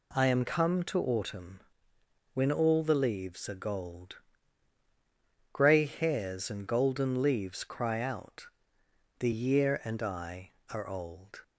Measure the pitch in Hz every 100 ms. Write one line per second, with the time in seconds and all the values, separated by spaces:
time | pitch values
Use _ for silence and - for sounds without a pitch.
0 | _ 131 131 127 123 - 170 180 175 185
1 | - 117 98 98 87 92 _ _ _ _
2 | _ _ _ - 135 156 160 160 156 147
3 | 131 101 92 - - 95 107 101 90 87
4 | 90 - _ _ _ _ _ _ _ _
5 | _ _ _ _ _ - 143 156 151 -
6 | 165 131 95 92 - 104 98 117 135 131
7 | 135 127 143 123 95 - - - 117 113
8 | 127 104 - - - _ _ _ _ _
9 | _ _ 123 110 127 139 139 139 113 110
10 | 110 90 85 90 92 _ - 110 101 95
11 | 85 90 98 - _